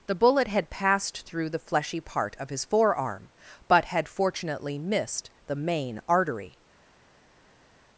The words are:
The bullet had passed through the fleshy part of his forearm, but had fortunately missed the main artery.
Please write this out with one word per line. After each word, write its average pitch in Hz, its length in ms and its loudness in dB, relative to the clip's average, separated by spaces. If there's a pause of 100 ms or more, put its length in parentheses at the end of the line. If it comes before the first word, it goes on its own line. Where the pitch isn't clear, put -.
The 196 80 0
bullet 247 320 4
had 202 240 -2
passed 196 500 0
through 160 300 -6
the 160 80 -6
fleshy 160 400 -2
part 117 380 -4
of 135 120 -10
his 135 160 -6
forearm, 139 640 0 (380)
but 175 180 6
had 165 240 -2
fortunately 151 720 -2
missed 170 500 -4 (160)
the 143 100 -4
main 143 520 -4
artery. 147 540 0 (1400)